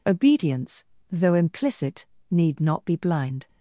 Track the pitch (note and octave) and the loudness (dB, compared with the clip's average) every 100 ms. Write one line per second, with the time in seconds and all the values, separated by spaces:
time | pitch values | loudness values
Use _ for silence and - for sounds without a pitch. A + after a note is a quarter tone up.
0 | - F#3 C#4 D4 D#3 B2+ - - - - | 0 2 4 4 2 -2 -4 -10 -14 -20
1 | _ F3 F3+ F3 E3 - C#4 - C3+ - | _ 0 2 4 2 0 -4 -2 -6 -6
2 | - - _ E3+ E3 C#3+ D#3 D#3 - E3+ | -18 -20 _ 0 0 0 -2 -2 -2 -2
3 | F3+ D#3+ C3 C3 - _ | 0 -2 -4 -8 -12 _